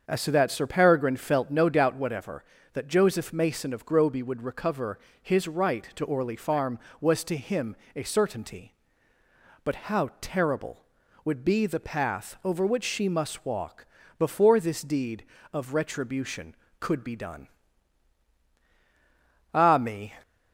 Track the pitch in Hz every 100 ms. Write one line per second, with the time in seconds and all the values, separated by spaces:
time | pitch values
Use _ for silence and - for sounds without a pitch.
0 | - 147 - 147 127 - 139 185 180 165
1 | 131 131 - 139 127 147 165 151 131 135
2 | 131 110 - 71 _ _ _ 139 139 175
3 | 190 175 - 160 165 - 143 120 - 160
4 | 156 131 123 123 120 - 165 135 113 98
5 | _ _ - 185 170 156 190 120 - -
6 | 151 139 123 113 - 151 131 117 - -
7 | 151 160 - 156 - 190 113 - - 147
8 | - 214 208 117 104 92 - _ _ _
9 | _ _ _ _ - - - - - 208
10 | 135 - - 190 165 127 - - _ _
11 | _ _ 156 135 143 214 208 160 - 156
12 | 127 98 - - 190 175 190 240 - -
13 | 196 170 143 - 135 107 78 - - _
14 | - _ 160 - 208 226 165 151 139 147
15 | 123 110 - - - 151 127 147 160 -
16 | 123 135 127 - 80 - _ _ - 151
17 | 120 113 98 76 67 _ _ _ _ _
18 | _ _ _ _ _ _ _ _ _ _
19 | _ _ _ _ _ 151 170 151 117 104
20 | 104 - _ _ _